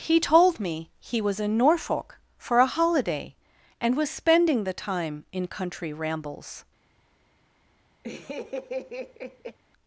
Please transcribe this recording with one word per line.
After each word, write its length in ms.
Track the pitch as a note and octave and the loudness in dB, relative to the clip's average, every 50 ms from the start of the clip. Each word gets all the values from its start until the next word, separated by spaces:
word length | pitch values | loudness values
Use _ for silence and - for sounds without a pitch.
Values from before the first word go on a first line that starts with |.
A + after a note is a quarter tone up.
He 180 | - - D#4+ E4 | 0 2 2 2
told 400 | E4 - D4+ E4 F4+ F#4 E4 - | 4 6 6 8 8 6 4 0
me 300 | G#3 F3 D#3+ D#3+ E3 - _ _ | -4 -4 -4 -6 -8 -12 _ _
he 220 | - - - A3+ | -10 -4 -4 -2
was 180 | G#3 G#3 G3 G3 | 0 -2 -2 -2
in 200 | G#3 G#3 G#3+ A3+ | -2 0 2 4
Norfolk 580 | A#3+ C#4 E4+ E4 - - E3+ B2+ - - - _ _ _ _ | 4 4 4 4 0 -4 -4 -4 -4 -10 -20 _ _ _ _
for 220 | _ - - A#3+ | _ -6 2 4
a 80 | A#3+ B3+ | 4 4
holiday, 720 | C4 - D#4 E4 E4+ E4+ D4+ G#3+ F3+ D#3 C#3+ C3 C3+ _ _ _ _ _ _ _ _ _ _ | 4 4 2 2 4 2 2 0 0 -4 -4 -6 -12 _ _ _ _ _ _ _ _ _ _
and 160 | - A#3 B3+ | -2 0 0
was 140 | C#4 D#4 - | 0 0 -2
spending 540 | - - _ E4 D#4+ E4+ F4 F4 D4 A3+ G3+ | -4 -2 _ 4 4 6 6 4 2 0 0
the 100 | F#3+ F#3 | -2 -6
time 520 | - - G#3+ F#3+ F3+ E3+ D#3 D3 D3+ D3+ _ | -6 -6 -4 -4 -4 -4 -4 -6 -10 -12 _
in 160 | - F#3 F#3 | -6 -6 -6
country 460 | F3 - - G3 F3 - - F3+ D#3 D3+ | -6 -6 -6 -6 -6 -6 -8 -8 -8 -6
rambles. 720 | D#3 D#3+ D#3 D#3+ D#3 D3 D3 D3 - - - - - - _ _ _ _ _ _ _ _ _ _ _ _ _ _ _ _ _ _ _ _ _ _ _ _ _ _ _ _ A3+ - - - - D4 C#4+ - - C4+ C4 - - B3+ C4 - - B3 B3+ - - _ - B3+ A#3+ - _ _ A3+ - _ _ _ _ _ _ | -6 -4 -4 -4 -4 -6 -10 -12 -12 -14 -16 -16 -16 -18 _ _ _ _ _ _ _ _ _ _ _ _ _ _ _ _ _ _ _ _ _ _ _ _ _ _ _ _ -14 -14 -12 -12 -12 -10 -10 -10 -8 -10 -10 -8 -8 -10 -10 -8 -8 -12 -12 -12 -12 _ -16 -16 -16 -16 _ _ -18 -18 _ _ _ _ _ _